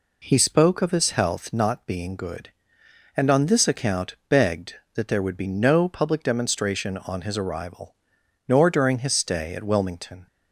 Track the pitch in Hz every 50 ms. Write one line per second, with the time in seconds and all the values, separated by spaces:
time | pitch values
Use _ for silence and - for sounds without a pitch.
0 | _ _ _ _ - - 143 123 - - _ 151 156 175 180 - 190 175 - 170
1 | - - - - 98 85 90 92 - - - 113 110 107 123 - _ - 95 90
2 | 87 92 95 92 - 87 87 87 - - _ _ _ _ _ _ _ _ _ _
3 | _ _ _ - 139 135 139 139 143 160 226 240 - - 143 - - 107 95 92
4 | 90 - - _ _ _ 147 139 120 87 85 85 90 - - - _ _ _ -
5 | 104 - 113 104 95 95 90 92 92 95 95 98 117 131 151 170 175 180 - -
6 | 151 151 156 151 _ 139 117 120 120 117 - - 110 101 98 - - 104 95 95
7 | - - 92 92 87 107 104 104 95 92 80 82 87 90 82 - 95 _ _ _
8 | _ _ _ _ _ _ _ _ _ - 127 139 165 175 170 156 135 131 131 120
9 | 123 139 - - - - 92 82 78 82 90 95 107 101 107 104 95 92 87 82
10 | - - 92 90 90 _ _ _ _ _